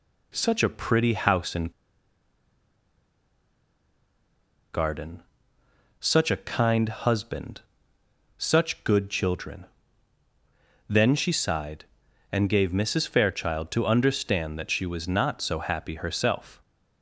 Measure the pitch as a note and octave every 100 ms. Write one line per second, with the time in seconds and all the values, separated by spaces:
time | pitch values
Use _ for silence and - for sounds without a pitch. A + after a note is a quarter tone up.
0 | _ _ _ - - A3+ G#2 - - A#2
1 | A#2+ G#2+ - F#2+ - F2+ E2 _ _ _
2 | _ _ _ _ _ _ _ _ _ _
3 | _ _ _ _ _ _ _ _ _ _
4 | _ _ _ _ _ _ _ E2+ D#2 D2+
5 | D#2+ E2+ _ _ _ _ _ _ _ _
6 | - D#3+ D#3+ G2+ - - A#2 A2+ A2 -
7 | - A2+ - D2+ - - _ _ _ _
8 | _ _ _ _ - D#3+ E3 - - G#2
9 | G2+ - F#2 F2+ D#2 D#2+ F#2 _ _ _
10 | _ _ _ _ _ _ _ _ - G#2+
11 | A2 D3 - - - D#2+ D2+ D2+ - _
12 | _ _ _ G2 G2+ G2+ F#2+ F#2 G#2+ D#3+
13 | - C3 G2+ - - D#2+ D#2+ A#2 G2 A2+
14 | C3+ C3 - F#2+ D#2+ D#2 D#2 - F2+ E2+
15 | E2+ F#2 C#3 - - D#2+ - D#2+ - D#2+
16 | E2+ - B2 - - - _ _ _ _